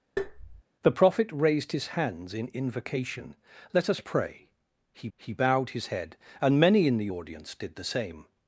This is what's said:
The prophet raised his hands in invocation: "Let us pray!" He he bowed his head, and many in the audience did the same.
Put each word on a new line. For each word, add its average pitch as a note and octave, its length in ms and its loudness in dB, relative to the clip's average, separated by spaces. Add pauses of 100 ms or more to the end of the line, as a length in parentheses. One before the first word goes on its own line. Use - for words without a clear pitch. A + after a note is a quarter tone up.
(840)
The D#3+ 100 6
prophet F#3 400 4
raised D3+ 400 0
his - 160 -4
hands F#2 440 -4
in A2+ 200 -4
invocation: B2+ 840 -6 (380)
"Let F3+ 160 2
us G3 100 0
pray!" - 540 -4 (400)
He - 240 -12
he - 160 -12
bowed C3 380 2
his - 180 -8
head, F2+ 280 -6 (240)
and C#3 200 4
many F#3 260 6
in B2 120 4
the G#2 120 -2
audience D#2+ 480 -10
did - 220 -10
the F2+ 80 -10
same. E2+ 400 -6 (220)